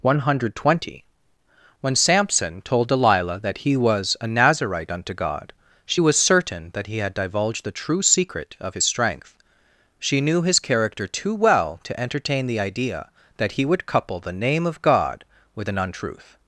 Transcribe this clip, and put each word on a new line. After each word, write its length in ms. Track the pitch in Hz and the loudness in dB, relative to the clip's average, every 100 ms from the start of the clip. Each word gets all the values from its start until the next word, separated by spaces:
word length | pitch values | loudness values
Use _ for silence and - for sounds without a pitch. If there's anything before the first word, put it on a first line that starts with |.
(One 180 | 127 147 | 2 2
hundred 340 | 139 139 117 | 2 0 -2
twenty) 500 | - 143 165 - - _ _ _ _ _ _ _ _ | 0 0 2 -2 -12 _ _ _ _ _ _ _ _
When 140 | 135 | -2
Samson 680 | 131 - 190 202 - 87 87 | 0 4 2 2 -2 -2 -8
told 240 | - 123 120 | -2 0 2
Delilah 520 | 135 120 95 87 90 | 4 6 4 2 -4
that 180 | 104 - | -6 -4
he 180 | 143 135 | -2 2
was 400 | 117 104 95 - | 2 2 -2 -4
a 60 | |
"Nazarite 640 | 113 117 131 156 117 87 82 | -2 4 4 4 -2 -4 -6
unto 240 | 87 87 | -8 -8
God," 400 | 92 82 76 - _ _ _ | -4 -4 -4 -10 _ _ _
she 160 | - - | -4 2
was 180 | 160 147 | 4 4
certain 540 | - 185 - 87 82 | 4 4 2 -10 -8
that 140 | 104 98 | -10 -6
he 120 | 110 | -4
had 140 | 101 | -4
divulged 520 | 98 95 104 107 110 | -4 -2 0 -2 -2
the 80 | 107 | -8
true 280 | - - 175 | -8 -4 0
secret 540 | 196 - 180 85 - - | 4 2 2 -6 -12 -10
of 160 | 95 | -8
his 100 | 95 | -2
strength. 540 | - - 113 69 - _ _ _ _ _ _ _ | -2 0 -2 -2 -14 _ _ _ _ _ _ _
She 200 | - 139 | -2 0
knew 220 | 147 170 | 2 2
his 160 | 170 - | 2 -2
character 480 | - 117 110 - 101 | 0 0 0 -4 -8
too 300 | - 196 214 | -6 -6 2
well 440 | 220 139 80 82 | 4 4 2 -6
to 160 | - - | -10 -6
entertain 480 | 123 147 - 139 127 | -4 -4 -2 -2 0
the 100 | 110 | -2
idea 500 | 98 95 123 82 - _ _ - | -2 -2 -4 -6 -10 _ _ -4
that 160 | 104 | -2
he 120 | - | 0
would 220 | 135 180 - | 0 0 0
couple 320 | 127 - 90 | -2 0 -8
the 140 | 90 | -6
name 340 | 92 120 156 170 | -4 -2 0 -2
of 160 | 156 | 0
God 420 | 160 120 71 - - _ _ | 4 4 2 -6 -18 _ _
with 140 | - 101 | -8 -4
an 100 | 98 | -2
untruth. 600 | 92 - - - - _ | -4 -6 -10 -10 -20 _